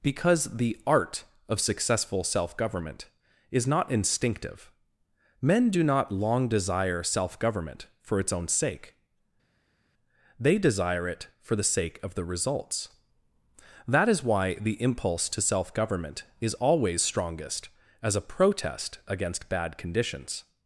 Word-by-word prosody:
Because 145 -2 +2
the 115 -2 -1
art - - +2 0.2
of - - 0
successful - - +1
self 85 0 -1
government 90 -8 -5 0.4
is 130 0 +1
not 145 0 +2
instinctive, 110 +1 0 0.7
men 220 - +5
do 175 -5 +3
not 135 -6 +2
long 115 +6 +1
desire 95 -4 0
self 90 +1 0
government 100 - -3
for 105 - -1
its 95 0 0
own 85 -1 -4
sake. - - 0 1.5
They 150 +7 +5
desire 90 - +1
it 90 - -8
for - - -2
the - - -1
sake 85 - +1
of 95 -1 -9
the 90 - -4
results. 90 -1 -3 0.9
That 145 - +5
is 205 -9 +4
why 95 -6 +1
the 105 +2 -3
impulse 120 -8 0
to - - -1
self 90 -1 +1
government 95 -9 -3 0.2
is 115 -1 -1
always 125 - +3
strongest 80 -2 -1 0.3
as 105 -2 +1
a 105 - 0
protest 195 +2 0
against - - -4
bad 85 -3 -3
conditions. 90 - -4
105 Hz, 135 wpm, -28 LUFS, 90-130 Hz, 1.5 s, men